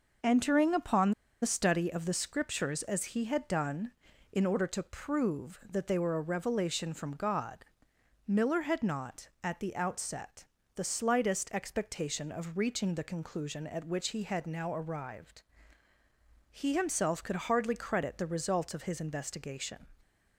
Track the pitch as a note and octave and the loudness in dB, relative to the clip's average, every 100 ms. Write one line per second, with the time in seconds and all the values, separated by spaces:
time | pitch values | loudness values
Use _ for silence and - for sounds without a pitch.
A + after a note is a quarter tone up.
0 | _ _ A#3 B3 C4 C#4+ D#4 F4 - G3+ | _ _ 6 6 8 6 6 4 4 4
1 | G3 G#3 _ _ A#3 - F#3+ E3+ E3+ E3+ | 6 2 _ _ -2 4 4 4 2 -2
2 | E3 F3+ - D4 D4 - C#3+ D3+ - G3 | -2 -2 -2 -2 -2 -2 -2 -2 -2 -2
3 | - A#3 A3+ D4 D4 E3+ C#3+ D3 A#3 _ | -2 -4 0 -2 2 0 2 -2 -6 _
4 | - - - F#3+ F#3+ F#3 F3+ - - - | -20 -20 -4 2 2 2 0 -2 -6 -10
5 | - D4 A#3 C#3+ C3 F3+ - F#3+ - F3+ | -2 2 2 0 -6 -14 -4 -4 0 2
6 | E3+ D#3+ D#3 F3 A#3+ A#3 E3+ - E3+ D#3 | 2 0 0 -2 0 2 0 0 -4 -4
7 | D3 C#3+ G#3 F#3 A#2 B2 - _ _ _ | -6 -4 -2 -2 -4 -12 -20 _ _ _
8 | _ _ - G3+ A#3+ E4+ D4+ E4 G#3 C#3+ | _ _ 2 4 4 2 2 2 2 0
9 | B2+ - - _ F3+ E3+ G3 - F3+ F#3 | -6 -12 -20 _ -6 -4 -4 -2 -2 -2
10 | - D#3 - - - _ _ - F#3+ - | -6 -8 -10 -18 -20 _ _ -6 -4 0
11 | A3+ B3 G#3+ F#3 - G3 - - G#3 - | 2 4 4 0 -2 -4 -2 -4 -4 -4
12 | D3 - D3+ - E3+ E3 A#3 A#3+ F#3+ E3 | -4 -2 -4 -6 -4 0 0 0 -2 -2
13 | D#3 F3 D#3+ E3 D3 D3 D#3 E3 E3 F3+ | -4 -6 -4 -4 -4 -6 -6 -6 -2 -4
14 | - A3 G3 F#3 D#3+ E3 E3+ D#3+ D#3+ D#3 | -2 -6 -2 -4 -2 -4 -4 -4 -4 -6
15 | C3 A2 - - _ - - - _ _ | -8 -12 -16 -20 _ -20 -20 -20 _ _
16 | _ _ _ - _ - C#4 D4 F#4 - | _ _ _ -20 _ -4 0 2 0 2
17 | E3 E3+ - F#3 - A#3 A3+ A3+ - G3+ | 2 0 -2 -4 2 2 2 -4 0 0
18 | - - E3+ E3+ F3 F#3 D#3+ D#3 - E3+ | 0 -4 -4 -2 2 0 0 -6 -6 -6
19 | D#3 C#3+ D3 D#3 C#3+ C3+ - - - - | -4 -6 -6 -10 -10 -8 -8 -10 -18 -20
20 | _ _ _ | _ _ _